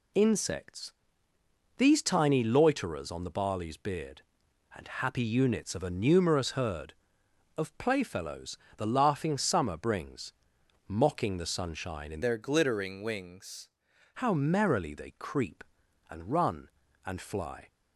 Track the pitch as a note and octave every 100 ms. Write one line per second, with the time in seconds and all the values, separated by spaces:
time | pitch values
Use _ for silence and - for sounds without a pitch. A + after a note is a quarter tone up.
0 | _ F#3 G#3+ G#3 - D2 - - - _
1 | _ _ _ _ _ _ _ - C4+ D4+
2 | - F3+ D3 C#3 A2 B2+ D#3+ - F2+ D2
3 | C#2+ E2+ F2 G2+ G2 F#2+ E2 D2+ G#2 F2
4 | C2+ - _ _ _ _ _ - - -
5 | C3 - A#2 A#2+ C3 G2+ - F2+ F2+ F2+
6 | A#2 F3+ F3 D3 B2 - A#2+ E2 C2+ _
7 | _ _ _ _ _ - D#3+ _ B3 C#4
8 | B3 F#2+ E2 C#2 - - - - G#2+ C3
9 | D3 C#3+ D#3+ C#3 - F#3 B2 D#2+ A#2 G2+
10 | C#2 C2 - _ _ _ _ _ - G2+
11 | C#3+ - A2 F#2 E2 - F2 D#2 F#2 D#2
12 | D2 D#2 A#2+ A2+ B2 D3+ C#3+ G#2+ F#2+ F#2+
13 | G#2+ G#2+ F2+ F#2 - - - _ _ _
14 | _ - B3 E3 C#3+ F#3+ G#3 A2+ D#2+ D2+
15 | C#2 _ - D3 F#2+ - - _ _ _
16 | _ E2 F2 D#3+ D3+ D#2+ C2 _ _ _
17 | - F#2+ - G#2 D#2 C2+ - _ _